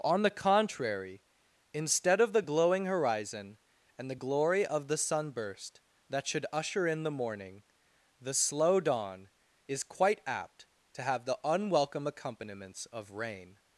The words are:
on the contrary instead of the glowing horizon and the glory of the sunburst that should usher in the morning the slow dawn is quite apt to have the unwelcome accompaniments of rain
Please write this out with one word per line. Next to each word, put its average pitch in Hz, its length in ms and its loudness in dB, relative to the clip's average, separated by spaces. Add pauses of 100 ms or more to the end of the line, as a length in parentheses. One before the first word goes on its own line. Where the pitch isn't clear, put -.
on 185 200 2
the 202 80 4
contrary 120 920 0 (500)
instead 160 460 2
of 226 140 4
the 220 80 6
glowing 175 460 4
horizon 110 720 -2 (400)
and 131 120 -8
the 131 60 -4
glory 143 500 2
of 147 220 -2
the 151 100 0
sunburst 131 840 -4 (280)
that 135 180 -4
should 143 260 -2
usher 160 340 -2
in 160 160 -2
the 156 80 0
morning 104 540 -6 (560)
the 127 140 -6
slow 160 460 4
dawn 101 480 -2 (380)
is 135 160 -6
quite 202 420 0
apt 107 420 -8 (260)
to 135 100 -12
have 123 220 -2
the 123 180 -2
unwelcome 156 640 0
accompaniments 104 800 -10
of 107 240 -12
rain 98 480 -10 (180)